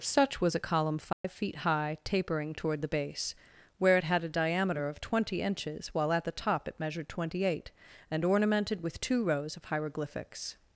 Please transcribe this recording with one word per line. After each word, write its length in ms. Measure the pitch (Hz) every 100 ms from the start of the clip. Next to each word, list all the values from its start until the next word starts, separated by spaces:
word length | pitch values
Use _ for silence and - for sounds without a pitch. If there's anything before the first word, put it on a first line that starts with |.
Such 380 | - - 269 -
was 140 | 175
a 40 | 165
column 380 | - 165 156 156
five 340 | - - 185
feet 260 | - 202 151
high 400 | 175 156 151 156
tapering 520 | - 196 180 156 151
toward 260 | 156 160 151
the 60 | 147
base, 480 | 151 143 151 - - - - - _
where 200 | 185 185
it 60 |
had 200 | 165 175
a 60 | 165
diameter 600 | 165 160 175 190 147 143
of 100 | 151
twenty 440 | - 226 220 175
inches 460 | 190 190 156 156 -
while 220 | 165 151
at 120 | 165
the 80 | 165
top 360 | - 214 160 -
it 120 | -
measured 280 | 156 160 151
twenty 300 | - 165 180
eight, 320 | 190 156 - _ - - -
and 160 | 160
ornamented 560 | 175 202 214 208 202 202
with 180 | 165 -
two 240 | - 247
rows 320 | 196 143 151
of 100 | 165
hieroglyphics. 920 | - 151 156 147 147 - - - - - _